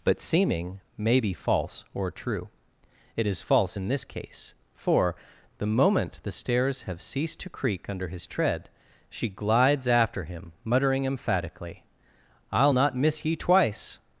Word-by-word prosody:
But - - +2
seeming 95 - +1 0.2
may 115 +4 +4
be 105 -6 -1
false 70 - -1
or - - -3
true. - - -5 0.7
It 115 -2 0
is 95 -4 0
false 110 -8 +2
in 95 0 -4
this 135 0 +1
case; - - -9 0.2
for, - - +2 0.4
the 105 - -3
moment 135 - +2
the 100 - -4
stairs 130 +5 0
have 90 -2 -7
ceased 155 +4 -1
to 185 - -7
creak 110 - -3
under 95 -2 -4
his 90 +1 -8
tread, - - -1 0.4
she 115 - -3
glides 125 +7 +3
after 115 -7 +3
him, 85 0 -11
muttering 135 +3 +2
emphatically: 135 -1 -3 0.7
"I'll 140 +1 +5
not 135 0 +3
miss 155 +4 +1
ye 160 +1 +1
twice!" 180 - +2
120 Hz, 150 wpm, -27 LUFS, 100-135 Hz, 0.7 s, I'll